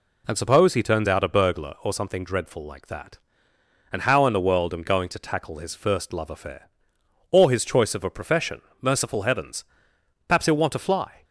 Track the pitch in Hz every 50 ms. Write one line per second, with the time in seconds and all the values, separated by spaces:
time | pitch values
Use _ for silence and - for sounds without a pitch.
0 | _ _ _ _ _ - 110 - 107 - 127 151 185 180 - 120 104 - 110 110
1 | 107 98 95 95 95 90 80 101 95 90 85 85 76 71 - - - 104 98 -
2 | 104 92 - 92 92 87 92 92 87 - - 85 76 76 69 71 - _ 82 76
3 | - - - _ _ _ _ _ _ _ _ _ _ _ _ _ _ _ - 92
4 | - 123 135 143 139 127 107 95 90 95 92 90 87 85 87 85 82 - 98 95
5 | 90 90 - - - - - 90 - - 82 78 80 82 - - - 107 101 90
6 | - - 90 82 80 76 80 - - 76 67 71 - _ _ _ _ _ _ _
7 | _ _ _ _ _ _ - 185 190 139 127 110 - - - 131 113 - - 101
8 | - 90 _ - 98 - 160 165 - - - 60 _ _ _ _ - 131 135 131
9 | - - - 107 95 117 131 104 73 60 - - - _ _ _ _ _ _ _
10 | _ _ _ _ _ - 175 165 - - 156 151 160 151 - 123 - - 196 185
11 | 117 - - - _ _